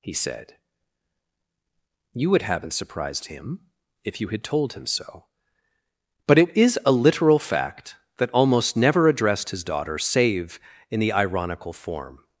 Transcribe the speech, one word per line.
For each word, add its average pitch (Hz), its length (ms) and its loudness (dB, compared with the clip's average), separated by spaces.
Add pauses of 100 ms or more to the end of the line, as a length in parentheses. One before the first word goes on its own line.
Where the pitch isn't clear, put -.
he 101 100 -10
said. 60 440 -6 (1600)
You 131 160 0
would 190 120 4
haven't 82 320 -4
surprised - 540 -6
him 80 340 -10 (420)
if - 160 -8
you 107 100 -4
had 107 140 -6
told 113 300 -2
him - 120 -16
so; - 400 -8 (1000)
but 143 100 6
it 170 200 6
is 233 280 4
a 139 60 6
literal 151 480 4
fact - 560 -6 (220)
that 123 140 -2
almost 127 440 2
never 151 320 4
addressed 113 440 0
his 90 120 -8
daughter 78 340 -6
save 98 600 -2 (300)
in 113 100 -4
the 110 140 0
ironical 90 580 -2
form. 69 480 -10 (220)